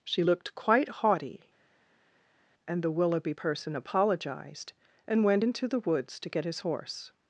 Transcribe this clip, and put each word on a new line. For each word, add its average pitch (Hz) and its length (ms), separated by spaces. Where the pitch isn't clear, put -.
She - 200
looked 175 340
quite 247 340
haughty, 190 520
and 175 140
the 160 100
Willoughby 165 420
person 151 440
apologized 156 960
and 220 180
went 202 200
into 240 260
the 240 120
woods 156 400
to - 80
get 156 160
his 165 160
horse. - 520